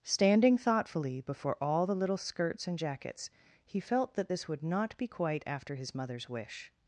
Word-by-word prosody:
Standing 220 +6 +7
thoughtfully 170 - 0
before 140 +1 -4
all 155 +5 +3
the 200 +2 +1
little 190 +1 +1
skirts 175 +1 -3
and 175 -1 -2
jackets, 150 -4 -6 0.3
he 200 - -4
felt 250 +7 0
that 195 -2 -2
this 180 -1 -3
would 155 -2 -5
not 195 +7 -1
be 250 -2 -4
quite 155 -6 -2
after 140 0 -6
his 130 -2 -8
mother's 125 -2 -7
wish. 115 - -9
170 Hz, 185 wpm, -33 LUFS, 140-200 Hz, 0.3 s, Standing